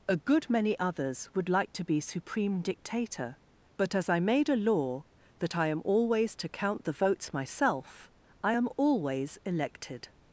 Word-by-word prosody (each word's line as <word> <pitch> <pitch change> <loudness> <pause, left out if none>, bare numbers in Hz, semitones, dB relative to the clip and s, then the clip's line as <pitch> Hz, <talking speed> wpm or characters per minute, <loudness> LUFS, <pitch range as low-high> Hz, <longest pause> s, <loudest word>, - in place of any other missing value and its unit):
A 190 - +3
good 285 - +2
many 215 -3 +2
others 150 -8 -2
would 185 -1 -1
like 190 +2 +2
to 180 - -5
be 155 -3 +1
Supreme 195 +4 -2
Dictator, 190 - -5 0.4
but 195 0 0
as 185 -2 +1
I 175 -1 +4
made 250 - +3
a 280 - +5
law 155 - +1 0.3
that 170 0 -3
I 165 -2 +2
am 155 +1 -1
always 225 +1 +3
to 165 - -5
count 205 +4 -3
the 165 - -2
votes 195 +5 0
myself, 140 - -1 0.3
I 210 - +3
am 240 +1 +2
always 150 - +1
elected." 150 -7 -5
190 Hz, 170 wpm, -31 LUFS, 160-220 Hz, 0.4 s, a